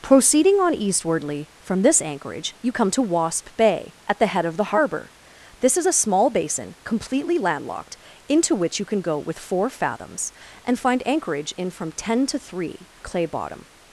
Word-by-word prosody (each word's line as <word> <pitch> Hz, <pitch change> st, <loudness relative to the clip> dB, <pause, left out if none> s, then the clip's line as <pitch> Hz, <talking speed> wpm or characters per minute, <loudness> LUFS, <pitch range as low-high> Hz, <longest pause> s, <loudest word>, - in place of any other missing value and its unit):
Proceeding 300 Hz, -, +7 dB
on 355 Hz, -3 st, +3 dB
eastwardly 165 Hz, -, -1 dB
from 190 Hz, 0 st, -2 dB
this 300 Hz, +3 st, +7 dB
anchorage 155 Hz, +1 st, -7 dB
you 250 Hz, -, -1 dB
come 230 Hz, -5 st, +1 dB
to 265 Hz, +8 st, +1 dB
Wasp 170 Hz, -6 st, -1 dB
Bay, 220 Hz, -2 st, +2 dB
at 205 Hz, -, 0 dB
the 225 Hz, -, +4 dB
head 175 Hz, -4 st, 0 dB
of 165 Hz, -, -6 dB
the 210 Hz, -2 st, -2 dB
harbour. 300 Hz, -3 st, 0 dB, 0.5 s
This 255 Hz, +6 st, +4 dB
is 355 Hz, +1 st, +1 dB
a 370 Hz, -, +3 dB
small 210 Hz, -, +4 dB
basin, -, -, -3 dB
completely 275 Hz, +9 st, -2 dB
landlocked, -, -, -4 dB, 0.3 s
into 325 Hz, +3 st, +4 dB
which 170 Hz, +1 st, -1 dB
you 205 Hz, -, -4 dB
can 205 Hz, 0 st, -2 dB
go 160 Hz, -4 st, -2 dB
with 165 Hz, +2 st, -7 dB
four 195 Hz, +4 st, -2 dB
fathoms, -, -, -5 dB, 0.3 s
and 245 Hz, 0 st, 0 dB
find 255 Hz, -1 st, +1 dB
anchorage 235 Hz, -, -2 dB
in 180 Hz, 0 st, -5 dB
from 170 Hz, -2 st, -9 dB
ten 230 Hz, -, -1 dB
to 290 Hz, -, -2 dB
three, 180 Hz, -4 st, -9 dB, 0.2 s
clay 175 Hz, -3 st, -3 dB
bottom. 160 Hz, -, -9 dB
210 Hz, 180 wpm, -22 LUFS, 170-270 Hz, 0.5 s, Proceeding